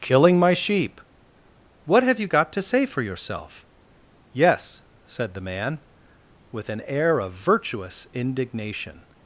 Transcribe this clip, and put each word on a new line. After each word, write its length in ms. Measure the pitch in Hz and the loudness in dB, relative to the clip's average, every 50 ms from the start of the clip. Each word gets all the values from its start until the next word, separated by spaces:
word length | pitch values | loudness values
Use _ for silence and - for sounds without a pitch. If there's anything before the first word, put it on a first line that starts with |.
Killing 360 | - - 131 131 151 175 180 | 2 4 6 6 8 8 6
my 160 | 175 175 180 180 | 6 6 4 4
sheep! 460 | - - - 208 196 143 98 - - - _ _ _ _ _ _ _ _ _ _ _ _ _ _ _ _ | 2 0 -2 0 0 -2 -4 -6 -16 -20 _ _ _ _ _ _ _ _ _ _ _ _ _ _ _ _
What 180 | 143 175 247 254 | 4 4 4 4
have 160 | 254 254 208 | 4 0 0
you 80 | 214 | 0
got 240 | 180 - 151 160 - - | 2 2 2 2 2 -2
to 80 | 196 | -6
say 240 | 185 - - 262 277 | -4 0 0 0 0
for 160 | 254 - 143 | 0 -2 -4
yourself?" 680 | 117 101 92 - - - 101 85 82 - - - - _ _ _ _ _ _ _ _ _ _ _ _ _ | -4 -4 -6 -8 -8 -8 -8 -8 -10 -14 -20 -20 -20 _ _ _ _ _ _ _ _ _ _ _ _ _
"Yes," 520 | - 123 151 175 135 - - - - - _ _ _ _ _ | 0 4 4 4 4 2 -4 -14 -14 -16 _ _ _ _ _
said 280 | - - - 120 101 90 | -14 -6 -6 -6 -6 -6
the 80 | 95 | -10
man, 440 | 92 95 92 95 104 131 160 147 _ _ _ _ _ _ _ _ _ _ _ _ _ _ | -8 -8 -6 -4 -4 -4 -6 -8 _ _ _ _ _ _ _ _ _ _ _ _ _ _
with 180 | - 110 104 - | -10 -10 -8 -8
an 120 | 110 107 | -8 -8
air 380 | - - 135 143 156 170 160 127 | -8 -6 -4 -2 0 0 0 0
of 120 | 98 92 92 | -2 -6 -10
virtuous 760 | 92 - 175 214 - - - - 104 92 92 - - - - - | -4 0 0 0 0 0 -6 -8 -8 -10 -10 -10 -10 -12 -8 -8
indignation. 920 | 127 123 131 131 131 127 120 - 113 107 107 98 - - - 71 - - _ _ _ _ | -6 -4 -4 -2 -4 -6 -6 -6 -8 -8 -8 -8 -10 -12 -12 -14 -20 -20 _ _ _ _